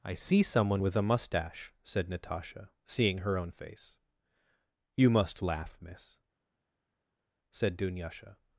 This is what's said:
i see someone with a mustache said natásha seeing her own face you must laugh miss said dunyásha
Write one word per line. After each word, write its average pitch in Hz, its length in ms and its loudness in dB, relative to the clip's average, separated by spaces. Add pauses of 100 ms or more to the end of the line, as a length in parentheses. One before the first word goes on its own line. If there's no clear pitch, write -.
i 101 100 -6
see 190 300 2
someone 101 400 2
with 95 140 0
a 107 60 4
mustache 101 720 -2 (100)
said 90 240 -4
natásha 87 600 -8 (160)
seeing 95 340 0
her 95 180 -2
own 85 140 -6
face - 480 -18 (960)
you 127 140 8
must 107 320 2
laugh 80 400 -4
miss - 380 -18 (1300)
said 92 260 0
dunyásha 90 580 -6 (220)